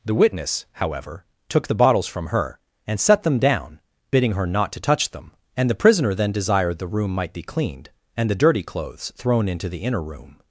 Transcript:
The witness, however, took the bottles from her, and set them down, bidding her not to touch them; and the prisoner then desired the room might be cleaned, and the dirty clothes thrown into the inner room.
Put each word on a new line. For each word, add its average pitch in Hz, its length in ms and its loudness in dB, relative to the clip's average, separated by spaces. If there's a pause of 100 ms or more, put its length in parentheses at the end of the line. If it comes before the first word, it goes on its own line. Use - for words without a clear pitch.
The 107 120 -2
witness, 101 580 0
however, 76 520 -6 (220)
took - 200 2
the 120 80 0
bottles 113 320 4
from 85 200 -8
her, 78 300 -4 (300)
and 107 120 -4
set 208 240 4
them 147 140 2
down, 104 420 -2 (300)
bidding 123 240 2
her 95 140 -2
not 95 260 0
to - 60 -10
touch - 320 0
them; - 220 -18 (220)
and 127 140 0
the 117 60 0
prisoner 160 400 4
then 104 160 -2
desired 95 480 0
the 92 80 -6
room 104 240 -2
might 92 220 -4
be 85 100 -10
cleaned, 76 460 -8 (280)
and 117 120 0
the 104 60 0
dirty 131 280 2
clothes - 520 -10
thrown 117 320 0
into 90 220 -4
the 82 140 -8
inner 113 180 -2
room. 71 360 -12 (140)